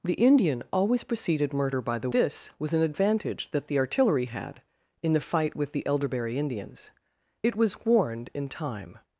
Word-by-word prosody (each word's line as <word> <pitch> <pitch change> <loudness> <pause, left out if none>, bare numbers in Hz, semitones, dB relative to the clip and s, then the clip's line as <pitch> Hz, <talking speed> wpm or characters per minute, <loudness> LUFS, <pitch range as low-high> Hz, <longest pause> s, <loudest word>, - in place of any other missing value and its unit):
The 180 -1 0
Indian 215 - +5
always 205 +6 +2
preceded 165 - -1
murder 135 -2 0
by 120 0 -2
the 125 - -3
this 125 +4 +1
was 155 +2 -3
an 160 - +3
advantage 195 +7 0
that 145 -2 -2
the 145 - 0
artillery 135 - +3
had 120 -2 -9 0.4
in 160 -1 +1
the 155 - +4
fight 155 0 -1
with 145 -1 -3
the 145 - -4
elderberry 130 -4 -1
Indians. 130 -9 -5 0.5
It 230 -1 +1
was 225 0 0
warned 125 - +2
in 140 -1 -5
time. 125 - -7
150 Hz, 175 wpm, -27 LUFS, 130-195 Hz, 0.5 s, Indian